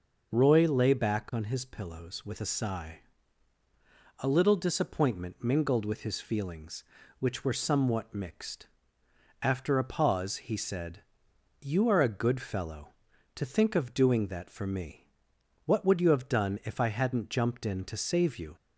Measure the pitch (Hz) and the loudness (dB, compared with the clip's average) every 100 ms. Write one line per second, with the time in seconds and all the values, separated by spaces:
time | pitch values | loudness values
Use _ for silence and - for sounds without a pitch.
0 | _ _ _ 117 139 156 165 131 127 131 | _ _ _ 4 6 6 6 4 4 4
1 | 110 107 - 117 104 127 - - 92 85 | 2 0 -2 -6 -4 -6 -6 -10 -10 -10
2 | 87 - 104 95 98 - 110 92 80 82 | -12 -12 -12 -8 -6 -4 -4 -6 -8 -16
3 | _ _ _ _ _ _ _ _ _ _ | _ _ _ _ _ _ _ _ _ _
4 | - - 135 147 180 202 180 - 175 - | -20 -6 2 4 4 2 0 -2 -4 2
5 | 143 92 90 - 117 143 139 123 104 107 | 0 0 -8 -4 0 0 2 0 0 -4
6 | 117 - - 107 95 80 78 - _ - | -6 -8 -4 -4 -4 -10 -14 -16 _ -20
7 | - _ 131 - 135 120 - 143 131 113 | -20 _ -4 -2 -4 -4 0 2 2 0
8 | - 101 90 - - - - _ _ _ | -4 -8 -8 -10 -14 -14 -18 _ _ _
9 | _ _ _ _ 123 127 - 135 131 - | _ _ _ _ -2 -2 0 0 0 0
10 | 147 95 98 - - 107 - 92 85 90 | 2 2 -2 -8 -6 -6 -4 -6 -8 -10
11 | _ _ _ _ _ _ 135 165 233 190 | _ _ _ _ _ _ -2 0 4 4
12 | 127 98 117 127 - 98 85 76 76 _ | 4 2 0 0 -4 -6 -6 -10 -16 _
13 | _ _ _ - 131 - 220 190 127 - | _ _ _ -8 -2 2 2 2 -2 2
14 | 131 120 98 90 92 - 98 95 80 - | 4 4 0 -6 -10 -6 -4 -4 -6 -12
15 | _ _ _ _ _ _ - 196 190 185 | _ _ _ _ _ _ 0 2 2 4
16 | 175 139 127 117 98 101 - - 120 107 | 4 4 2 0 0 -2 -6 -2 -2 0
17 | 131 123 101 - 120 120 110 95 95 101 | -2 -2 -2 -2 -2 -2 -4 -4 -6 -8
18 | - 175 175 - 78 76 _ | -2 0 0 -2 -12 -14 _